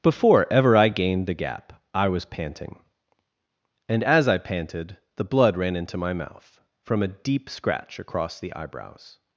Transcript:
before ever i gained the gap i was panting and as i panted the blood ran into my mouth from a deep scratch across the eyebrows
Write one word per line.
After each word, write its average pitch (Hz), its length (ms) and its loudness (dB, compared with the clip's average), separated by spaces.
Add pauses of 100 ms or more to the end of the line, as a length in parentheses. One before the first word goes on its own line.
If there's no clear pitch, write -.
before 165 460 4
ever 127 260 6
i 110 140 8
gained 92 380 0
the 90 80 -4
gap 71 400 -8 (200)
i 98 140 0
was 90 160 -2
panting - 540 -12 (1080)
and 113 160 -2
as 143 260 2
i 95 100 2
panted 85 600 -8 (180)
the 107 80 -6
blood 110 340 2
ran 90 180 -2
into 87 220 -6
my 90 160 -4
mouth - 480 -12 (220)
from 107 180 -2
a 98 60 0
deep 135 420 -6
scratch - 480 -6
across - 420 -8
the 92 140 -12
eyebrows 67 640 -16 (200)